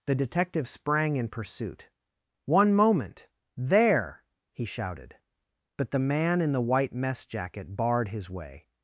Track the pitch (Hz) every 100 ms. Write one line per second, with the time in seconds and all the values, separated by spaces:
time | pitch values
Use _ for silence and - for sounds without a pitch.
0 | - 135 131 175 175 165 123 - - 151
1 | 156 143 117 - 104 - 107 - - _
2 | _ _ _ _ - 170 208 202 220 185
3 | 95 - - _ _ - 127 196 233 147
4 | 80 - _ _ _ - 113 - 98 78
5 | 65 - _ _ _ _ _ - 135 135
6 | 135 147 165 175 156 135 120 131 135 127
7 | 131 131 - 110 90 - 78 98 117 120
8 | 110 107 90 92 76 69 _ _